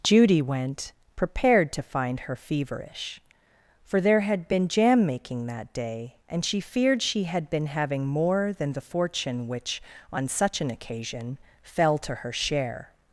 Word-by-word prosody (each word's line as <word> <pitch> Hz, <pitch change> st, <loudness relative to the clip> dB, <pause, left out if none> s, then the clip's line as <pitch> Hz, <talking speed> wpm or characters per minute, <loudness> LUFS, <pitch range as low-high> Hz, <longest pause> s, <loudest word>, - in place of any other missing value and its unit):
Judy 210 Hz, -6 st, +8 dB
went, 135 Hz, 0 st, -4 dB, 0.2 s
prepared 185 Hz, -, +4 dB
to 145 Hz, -, -4 dB
find 130 Hz, -2 st, -3 dB
her 130 Hz, -, -7 dB
feverish; 145 Hz, -2 st, -6 dB, 0.6 s
for 195 Hz, -, +1 dB
there 215 Hz, +2 st, +6 dB
had 200 Hz, -5 st, -1 dB
been 185 Hz, -2 st, +2 dB
jam 230 Hz, +4 st, +6 dB
making 125 Hz, -4 st, -5 dB
that 115 Hz, -3 st, -9 dB
day, 115 Hz, 0 st, -7 dB
and 170 Hz, +1 st, -2 dB
she 205 Hz, -2 st, 0 dB
feared 255 Hz, +4 st, +2 dB
she 205 Hz, -3 st, +1 dB
had 170 Hz, -3 st, -4 dB
been 155 Hz, -2 st, -1 dB
having 145 Hz, -2 st, -2 dB
more 180 Hz, +8 st, +1 dB
than 150 Hz, -6 st, -3 dB
the 140 Hz, -, -6 dB
fortune 140 Hz, -8 st, -3 dB
which 125 Hz, 0 st, -5 dB, 0.3 s
on 135 Hz, 0 st, -2 dB
such 200 Hz, +5 st, +1 dB
an 140 Hz, -6 st, -1 dB
occasion 115 Hz, +2 st, -8 dB, 0.3 s
fell 155 Hz, -3 st, +2 dB
to 140 Hz, -, -6 dB
her 120 Hz, 0 st, -8 dB
share. 130 Hz, -1 st, -2 dB
150 Hz, 160 wpm, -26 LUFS, 130-190 Hz, 0.6 s, Judy